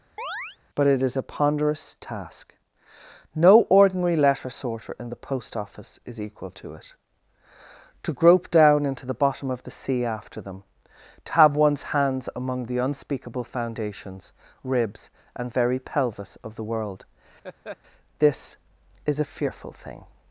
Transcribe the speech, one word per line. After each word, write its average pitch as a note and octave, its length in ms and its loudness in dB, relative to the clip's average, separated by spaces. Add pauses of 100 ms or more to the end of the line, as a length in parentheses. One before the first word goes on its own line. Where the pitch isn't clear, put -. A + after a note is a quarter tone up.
(720)
But C#3+ 120 2
it C3+ 160 2
is B2+ 160 -2
a C3 40 -4
ponderous D3+ 760 -2
task; - 540 -10 (800)
no F#3 360 8
ordinary F#3 460 6
letter C#3 340 4
sorter - 500 -4
in A#2+ 100 -8
the A2+ 60 -6
Post - 400 -6
Office - 500 -8
is A2+ 160 -8
equal G#2 300 -8
to D#2 240 -12
it. - 180 -16 (1080)
To D3+ 100 -2
grope F3 380 6
down D3+ 340 6
into C#3 220 -4
the C3 100 -4
bottom C3+ 340 0
of B2+ 120 -6
the - 80 -10
sea B2 340 -2
after A2 380 -6
them; F#2+ 220 -10 (600)
to - 80 -12
have D3+ 240 6
one's D3 280 2 (100)
hands C#3 420 0
among B2+ 300 -4
the B2 100 -4
unspeakable B2+ 680 -4
foundations, A2 920 -6 (280)
ribs, B2 460 -2 (260)
and B2 160 -6
very B2 280 0
pelvis B2 680 -4
of G#2+ 120 -10
the A2+ 80 -6
world; G#2+ 420 -6 (1120)
this - 380 2 (480)
is D3 160 0
a - 140 -4
fearful - 380 -6
thing. - 340 -16 (240)